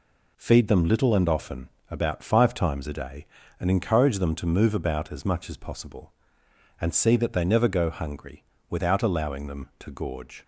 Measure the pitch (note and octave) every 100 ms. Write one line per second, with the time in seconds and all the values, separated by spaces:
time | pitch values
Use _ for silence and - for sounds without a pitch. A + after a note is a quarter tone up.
0 | _ _ _ _ - A#2+ A2 G2 E2+ A2+
1 | C3 G#2 E2+ D#2 - C2 C2 _ _ D#2
2 | D#2+ - - A2 B2 - F2 C#2 C#2+ D2
3 | C2 C#2+ - _ - _ F2+ F#2 - A2+
4 | C#3 G2+ F2 D#2+ F2 F2 A2 G2+ E2 D2+
5 | D2+ D2+ F#2+ F2 - D#2 - C#2 D2 C2+
6 | D#2 _ _ _ _ _ _ _ E2+ -
7 | A2+ A#2+ A#2 F#2 F2 A2 A#2 F#2 E2 -
8 | D2+ C#2+ C#2+ C#2+ _ _ _ F2 F2 F#2+
9 | A2+ E2 D2+ C#2+ C#2+ C#2+ C#2 _ - C2+
10 | D2 B1+ A#1+ -